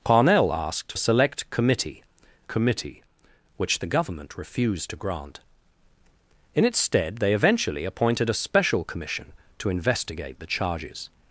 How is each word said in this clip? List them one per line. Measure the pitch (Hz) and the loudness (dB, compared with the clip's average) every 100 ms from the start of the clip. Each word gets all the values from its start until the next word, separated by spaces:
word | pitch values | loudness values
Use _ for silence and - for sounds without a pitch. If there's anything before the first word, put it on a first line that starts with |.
Parnell | - 117 135 202 95 | 6 6 8 6 4
asked | 80 78 - - | 0 -4 -6 -10
a | - | -4
Select | - 117 139 - - | 2 4 4 0 -6
Committee | - 120 123 76 67 _ _ _ _ - | 0 2 2 -2 -10 _ _ _ _ -6
Committee | 110 120 117 - - _ _ _ _ _ - | 0 0 0 -6 -14 _ _ _ _ _ -6
which | 90 - | -2 -2
the | 85 | 0
Government | 143 165 82 71 - | -2 -2 -8 -10 -12
refused | 78 - 120 90 - | -8 -2 0 -2 -6
to | - | -6
grant. | 98 82 71 - _ _ _ _ _ _ _ _ _ _ _ - | -6 -6 -10 -18 _ _ _ _ _ _ _ _ _ _ _ 2
In | 233 | 2
its | - | 2
stead | - 107 80 110 | 0 0 0 0
they | 101 | 2
eventually | 104 160 226 - 73 | 4 4 2 -2 -4
appointed | 87 - 117 117 113 | -6 0 0 2 0
a | 107 | -2
Special | - 190 180 - | 0 0 2 -2
Commission | - 85 76 - - - _ _ | -2 -8 -8 -10 -12 -20 _ _
to | 104 | -4
investigate | 90 85 120 - 78 71 - | 0 0 -2 -4 -8 -10 -12
the | 82 | -10
charges. | - 92 82 78 - - _ _ | -4 -4 -4 -8 -14 -18 _ _